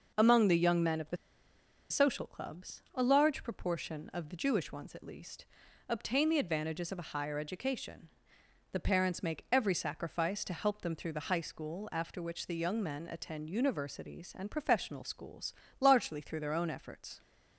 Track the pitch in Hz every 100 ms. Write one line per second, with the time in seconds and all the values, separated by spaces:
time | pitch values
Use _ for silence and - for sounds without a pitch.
0 | _ - 226 240 208 175 175 175 170 160
1 | 151 180 _ _ _ _ _ _ _ -
2 | 277 - - - - 170 - - _ -
3 | 247 277 302 277 - - 180 170 - 151
4 | 160 175 151 165 277 226 - 147 143 -
5 | - 147 170 - - - - - - 233
6 | - 254 311 320 175 156 156 160 170 180
7 | 156 147 147 147 151 185 262 262 - 82
8 | 165 _ _ - _ _ _ 180 185 190
9 | 185 175 165 165 - 262 208 170 151 156
10 | 165 - 170 208 - 165 208 - 170 160
11 | 170 151 - 175 - - 156 175 208 165
12 | 170 - 170 - - 165 165 220 180 143
13 | 165 156 - 156 156 196 269 165 143 -
14 | 151 147 - - 202 302 - 220 - 139
15 | - - - - - - - - 269 262
16 | - 151 - 160 147 160 170 135 - -
17 | - - _ _ _